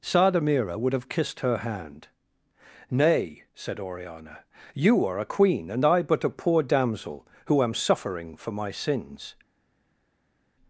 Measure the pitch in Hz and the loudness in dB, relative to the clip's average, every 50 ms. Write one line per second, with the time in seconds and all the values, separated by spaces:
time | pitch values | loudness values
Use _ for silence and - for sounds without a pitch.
0 | - - - 175 185 196 170 170 147 151 147 135 110 90 85 104 120 131 131 127 | -6 2 2 4 4 4 4 2 2 2 2 2 0 -2 -2 -2 0 0 0 -2
1 | 127 _ - 170 151 - - - - 127 120 101 107 120 110 98 82 76 73 78 | -4 _ -4 -4 -4 -4 -4 -4 -2 -2 -2 -2 -2 -6 -6 -6 -8 -12 -14 -18
2 | - _ _ _ _ _ _ _ _ _ _ _ - - - - - _ 127 127 | -20 _ _ _ _ _ _ _ _ _ _ _ -20 -20 -20 -20 -8 _ 0 2
3 | 143 165 165 135 98 82 76 - - _ _ - - 120 98 - 98 92 90 90 | 4 4 4 2 0 -4 -10 -18 -20 _ _ -12 -10 -8 -8 -6 -8 -8 -8 -8
4 | 90 87 82 80 80 78 - - _ _ _ - - - - 139 143 202 247 190 | -10 -12 -12 -14 -14 -16 -18 -20 _ _ _ -20 -20 -14 -6 2 4 4 4 4
5 | 117 95 90 98 107 - - - 196 196 156 98 80 85 104 127 135 147 175 180 | 2 0 0 -2 -4 -4 4 4 4 4 4 0 -2 -4 -2 2 4 4 4 4
6 | 165 - 165 - - 135 - - - 175 165 160 147 127 151 135 127 120 110 95 | 4 2 0 0 0 -4 -4 -2 0 2 2 2 2 2 2 2 2 2 -2 -4
7 | - 85 73 69 _ _ _ - _ - 151 139 127 113 113 - - - - - | -6 -10 -12 -12 _ _ _ -20 _ 2 2 4 4 2 0 -2 2 2 2 2
8 | - 107 92 85 85 82 80 - - 117 101 104 104 101 95 - - 147 143 117 | 0 -6 -6 -6 -8 -10 -14 -10 -8 -6 -4 -4 -4 -6 -6 -4 -2 -2 -2 -2
9 | 76 69 71 - - - - _ _ _ _ _ _ _ _ _ _ _ _ _ | -2 -8 -14 -16 -16 -18 -18 _ _ _ _ _ _ _ _ _ _ _ _ _
10 | _ _ _ _ _ _ _ _ _ _ _ _ _ | _ _ _ _ _ _ _ _ _ _ _ _ _